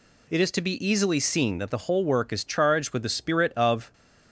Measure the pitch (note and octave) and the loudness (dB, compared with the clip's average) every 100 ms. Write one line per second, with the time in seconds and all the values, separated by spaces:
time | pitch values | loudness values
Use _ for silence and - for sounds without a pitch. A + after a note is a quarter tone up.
0 | _ _ _ E3 F#3 - F3 F#3 F#3 G#3+ | _ _ _ -2 0 0 -4 -4 0 2
1 | G3 D#3 - E3 A#2+ F2 G2 A#2+ - F3+ | 2 0 0 0 0 0 -4 -6 0 0
2 | F3 B2+ A#2 G#2+ - - D3+ D#3 D3 B2+ | 2 0 0 -6 -4 0 2 2 0 -4
3 | A2 - - E3 E3+ - A#2 A#2 - _ | -4 -6 -2 0 0 2 2 2 -4 _
4 | _ _ _ | _ _ _